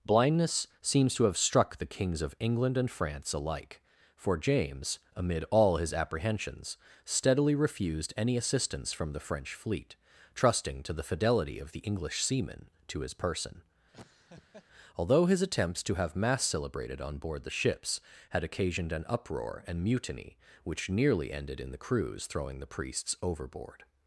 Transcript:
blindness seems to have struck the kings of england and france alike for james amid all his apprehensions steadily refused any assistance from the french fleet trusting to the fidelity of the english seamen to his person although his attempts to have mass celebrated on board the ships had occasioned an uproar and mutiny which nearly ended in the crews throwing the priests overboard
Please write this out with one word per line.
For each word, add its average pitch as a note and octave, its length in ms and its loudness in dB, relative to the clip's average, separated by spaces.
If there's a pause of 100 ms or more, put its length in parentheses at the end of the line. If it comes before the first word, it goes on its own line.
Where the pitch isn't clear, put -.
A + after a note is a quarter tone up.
blindness D3 640 4 (140)
seems C3+ 320 4
to A#2 120 4
have F#2+ 120 2
struck - 400 4
the - 80 -4
kings E2+ 380 -2
of D2 160 -4
england A#2+ 360 0
and B2 140 0
france D2 440 -4
alike D2+ 500 -4 (320)
for F#2+ 200 0
james D#2 640 0 (180)
amid F2 360 0
all G2+ 260 8
his D#2+ 160 0
apprehensions D#2+ 840 -2 (300)
steadily C#3+ 480 4
refused F#2+ 640 0
any A#2+ 180 2
assistance A#2 560 -2
from D#2 220 -4
the D2 60 -6
french C#2+ 340 -6
fleet - 420 -6 (380)
trusting D#2+ 480 2
to E2 120 -6
the D#2 120 -4
fidelity F2 540 2
of C#2+ 120 -10
the - 120 -10
english F#2 400 -4
seamen - 480 -4 (160)
to D#2 140 -6
his B1+ 120 -6
person - 520 -4 (1300)
although B2 320 6
his F#3 160 4
attempts F#2 400 0
to G2 140 0
have E2+ 180 0
mass A#2+ 300 2
celebrated C#2 580 -4
on D2 160 -6
board D2+ 240 -6
the - 160 -6
ships - 420 -2 (300)
had E2 140 -2
occasioned F2 480 -2
an D#2 160 -4
uproar D2 580 -4
and E2+ 160 -4
mutiny G2+ 560 -2 (240)
which - 260 -6
nearly F#2+ 440 2
ended C#2 280 -8
in C2 120 -8
the C2 120 -12
crews C2 440 -2
throwing C2+ 320 -6
the C#2 120 -12
priests - 480 -6
overboard D#2 640 -6 (240)